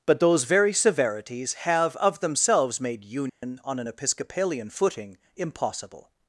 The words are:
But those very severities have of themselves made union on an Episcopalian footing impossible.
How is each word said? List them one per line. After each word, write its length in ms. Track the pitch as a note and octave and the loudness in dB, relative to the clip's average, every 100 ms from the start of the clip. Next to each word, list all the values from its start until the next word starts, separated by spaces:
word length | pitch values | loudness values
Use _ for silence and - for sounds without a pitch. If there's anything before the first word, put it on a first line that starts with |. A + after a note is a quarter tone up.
But 140 | - D3+ | 2 4
those 260 | E3+ E3+ | 6 4
very 280 | B2 F#3+ G3+ | 4 2 4
severities 800 | G3 A3+ D3 B2 G#2 - B2 B2+ | 4 2 4 0 -2 -10 -8 -8
have 420 | - F3 E3 E3 - | -4 0 2 0 2
of 240 | G3 G3 | 0 0
themselves 600 | E3+ D3 - G3 C3 - | -4 0 4 4 2 -2
made 240 | B2+ A#2 | -6 -6
union 540 | G2+ C3 C3+ _ B2 B2+ | -8 -6 -6 _ -12 -10
on 160 | - C3 | -8 -6
an 80 | A#2 | -6
Episcopalian 840 | - C3+ - - - F#3+ C#3 G#2+ | -6 -6 -4 -6 -4 -2 -4 -8
footing 480 | - F#3+ - G#2 F#2 _ - | 0 0 0 -14 -18 _ -8
impossible. 760 | E3+ - A#2 - G2+ - _ _ | -8 -4 -4 -4 -14 -18 _ _